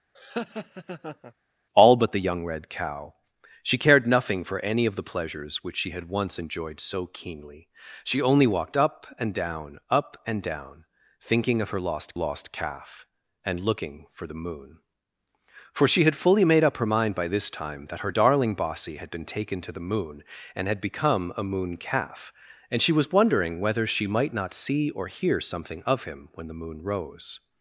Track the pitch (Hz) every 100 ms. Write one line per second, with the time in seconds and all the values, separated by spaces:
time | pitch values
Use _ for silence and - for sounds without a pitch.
0 | _ - - 240 226 220 180 185 175 170
1 | 156 147 123 _ _ _ _ - 113 123
2 | 113 101 92 87 85 80 - - 85 71
3 | 76 _ _ _ _ - - 127 156 139
4 | 117 123 - 98 85 98 101 113 117 98
5 | - 92 82 78 76 - 90 - 87 85
6 | 85 101 98 - 82 87 80 78 - 98
7 | 90 - 92 78 73 73 _ _ - -
8 | - 131 131 143 127 92 78 143 151 -
9 | - - 113 95 85 80 73 73 _ 135
10 | - - - 107 92 76 69 73 _ _
11 | _ _ - 117 113 117 101 98 90 78
12 | - 87 80 69 - - 80 69 - -
13 | - _ _ _ 101 87 101 107 78 73
14 | 76 - 82 78 85 76 69 80 _ _
15 | _ _ _ _ _ - - - 139 -
16 | 156 143 175 208 175 160 156 - 110 110
17 | 110 90 85 101 - - 76 73 73 87
18 | 101 101 113 139 117 98 82 80 - 76
19 | 82 85 78 104 110 95 85 85 87 107
20 | 80 73 - - - - 95 104 98 -
21 | 151 107 87 - 98 95 92 87 - 131
22 | 78 - - _ - - _ 117 - 156
23 | 139 190 226 120 85 85 104 110 110 -
24 | 101 107 147 110 90 - - 143 147 -
25 | 90 - 180 98 - 87 80 82 - 131
26 | - 71 71 - 82 82 82 78 90 101
27 | 76 71 - - _ _